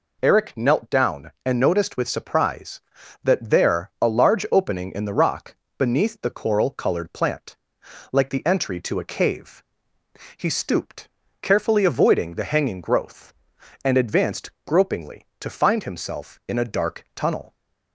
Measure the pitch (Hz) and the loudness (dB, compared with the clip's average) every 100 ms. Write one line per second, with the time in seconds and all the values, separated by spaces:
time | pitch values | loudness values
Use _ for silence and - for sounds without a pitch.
0 | _ _ 135 202 - - 123 156 - 131 | _ _ 2 2 0 -2 2 2 0 0
1 | 120 73 78 _ 131 123 135 185 190 - | 0 -2 -14 _ -2 2 4 2 -2 -4
2 | 120 113 - 160 107 - 95 - _ _ | -4 -6 -2 0 0 -2 -14 -18 _ _
3 | - - 131 127 107 165 139 85 90 _ | -20 -6 0 0 2 4 4 2 -4 _
4 | 117 110 143 214 - 190 185 92 92 101 | 0 4 4 2 2 0 0 -6 -6 -6
5 | 104 107 151 71 - _ _ _ 127 127 | -4 2 0 0 -14 _ _ _ 0 2
6 | 220 - 123 - 113 104 123 - 104 85 | -2 -2 -8 -4 -2 0 0 -2 -2 -2
7 | 85 - 160 71 - _ _ _ - - | -6 -2 -2 -2 -14 _ _ _ -20 -20
8 | - 135 135 135 160 131 - 90 - 98 | -2 0 0 -2 0 -2 -2 -6 -4 -6
9 | 85 - 170 82 - - _ _ _ _ | -6 -2 -2 -2 -12 -20 _ _ _ _
10 | _ - - - 165 - - 214 - - | _ -20 -20 -8 -6 -4 -2 -2 -2 -20
11 | - _ _ _ - 202 - 214 185 127 | -20 _ _ _ 0 2 4 2 2 4
12 | 214 139 85 90 98 151 143 92 101 120 | 4 4 0 -6 -2 0 0 -4 0 0
13 | - - - _ _ _ - - 135 131 | 0 -20 -20 _ _ _ -20 -6 0 0
14 | 117 151 135 92 - _ - 165 190 92 | 2 0 0 -4 -14 _ 0 0 2 -2
15 | 76 - _ _ - - 160 226 104 87 | -8 -16 _ _ -12 0 0 0 -6 -10
16 | - 76 - - - 120 117 98 85 - | -8 -8 -10 -16 -6 -4 -2 -2 -2 -4
17 | _ - 165 156 - _ _ _ _ | _ -6 -4 -4 -12 _ _ _ _